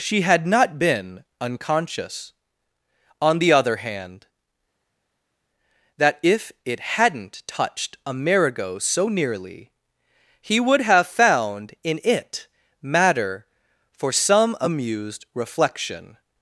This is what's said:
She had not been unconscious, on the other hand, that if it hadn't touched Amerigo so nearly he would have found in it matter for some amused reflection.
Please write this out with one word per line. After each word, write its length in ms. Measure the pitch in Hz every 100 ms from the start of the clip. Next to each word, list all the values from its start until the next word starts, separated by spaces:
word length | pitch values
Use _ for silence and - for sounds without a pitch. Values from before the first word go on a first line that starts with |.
She 200 | - 214
had 260 | 180 170 165
not 320 | 226 254 151
been 440 | 170 117 92 92 _ _
unconscious, 920 | 123 123 - 156 170 - 90 - - _ _ _ _ _ _ _ _ _
on 160 | 151 165
the 160 | 175
other 240 | 143 120 107
hand, 480 | 117 98 92 92 _ _ _ _ _ _ _ _ _ _ _ _ _ _ _ _ _ _
that 240 | 147 -
if 280 | 170 220 - -
it 160 | - 120
hadn't 640 | - - 233 139 98 - -
touched 520 | - 127 - - - 139
Amerigo 720 | 131 151 196 151 113 95 95
so 320 | - - 214
nearly 640 | 196 139 104 92 87 - _ _ _ _ _ _ _
he 200 | - 220
would 220 | 247 285
have 260 | 220 185 175
found 680 | - 233 143 107 101 107 -
in 180 | 165 160
it 420 | 220 202 - - - _ _ _
matter 680 | 135 160 185 139 98 95 _ _ _ _ _ _
for 160 | 139
some 440 | 123 - 202 226 220
amused 680 | 131 156 120 107 104 - -
reflection. 840 | 120 117 - 147 - - 85 92 107 _ _